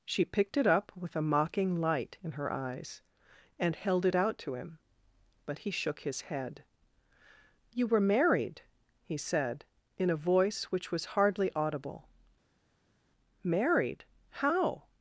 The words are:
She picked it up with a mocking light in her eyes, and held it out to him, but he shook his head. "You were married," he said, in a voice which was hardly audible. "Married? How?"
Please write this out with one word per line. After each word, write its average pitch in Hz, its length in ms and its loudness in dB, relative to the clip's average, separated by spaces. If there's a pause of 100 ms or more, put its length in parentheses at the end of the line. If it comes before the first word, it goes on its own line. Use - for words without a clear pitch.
She - 220 0
picked - 320 -2
it 269 80 2
up 190 300 4
with 175 200 -10
a 160 60 0
mocking 165 580 2
light 160 440 -2
in 165 80 -6
her 143 200 -6
eyes, 131 500 -8 (580)
and 175 160 0
held 185 300 0
it 185 100 4
out 190 240 0
to 131 160 -8
him, 160 240 -12 (680)
but 143 140 -6
he 202 120 -6
shook - 280 -6
his - 220 -6
head. 135 420 -8 (1080)
"You 247 120 0
were 214 160 4
married," 196 600 4 (420)
he 156 140 -4
said, 139 480 -2 (320)
in 185 120 2
a 156 180 0
voice 185 380 4
which - 260 -4
was 170 220 -4
hardly 196 400 2
audible. 151 560 -4 (1300)
"Married? 185 600 0 (240)
How?" 311 540 -2 (180)